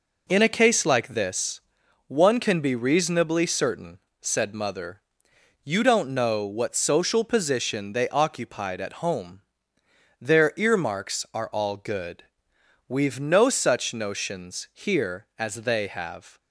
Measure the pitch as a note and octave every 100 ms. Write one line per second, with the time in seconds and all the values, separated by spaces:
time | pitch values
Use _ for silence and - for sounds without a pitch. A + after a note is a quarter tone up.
0 | _ _ _ F#3+ A3 - A#3 A3+ E3 B2
1 | A2+ A2+ F#2 - - - _ _ _ _
2 | _ C3+ F#3 A#3+ A3 F3 C#3 B2 B2 E3+
3 | E3+ E3+ D#3+ E3 E3+ - C#3 F#2+ F2 F2
4 | _ _ - C3 G#2 G#2+ G#2 F#2+ F2 F#2+
5 | _ _ _ _ _ _ - F#3 B3+ A3
6 | C3 C3 A#2+ G#2+ G2+ G#2+ A#2+ - - D3+
7 | F3+ A3+ A3+ A#3 D3+ B2 - A2 G2+ A2+
8 | B2 C#3+ D#3 - A#2 - G2 F#2 F#2+ -
9 | E3+ C#3 F2+ G2 _ _ _ _ _ _
10 | _ _ B2 D#3+ D3+ - A3 A3 C3 G2
11 | - - - A2 A2+ G#2+ G#2 G2+ A2 G2+
12 | F2 E2+ _ _ _ _ _ _ _ C3
13 | C#3+ B2 C#3+ F3+ B3+ - D#3 B2 - A#2
14 | G#2 G2+ - F#2+ F2+ - - - - F3+
15 | G2+ F2+ _ - A2 A2 A2+ A2+ G2+ G2
16 | E2+ F2 - _ _